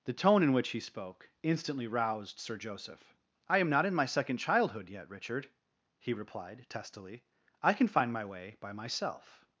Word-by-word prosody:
The 125 - -3
tone 200 +8 +6
in 150 -5 +6
which 125 -2 +2
he 115 - -4
spoke 95 -3 -12
instantly 160 -5 -1
roused 110 -4 -2
Sir 115 - -7
Joseph. 100 -2 -12 0.3
"I 190 - +5
am 180 -4 +3
not 140 +1 +5
in 200 - 0
my 160 - +3
second 135 -1 -1
childhood 175 - +1
yet, 100 -2 -14
Richard," 120 +8 -7 0.5
he 120 - -3
replied, 105 -2 -11
testily. 105 +4 -12 0.4
"I 190 - +6
can 245 +4 +4
find 130 - +2
my 115 -2 -4
way 100 +2 -13
by 100 - -11
myself." 110 +3 -6
120 Hz, 180 wpm, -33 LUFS, 105-150 Hz, 0.5 s, tone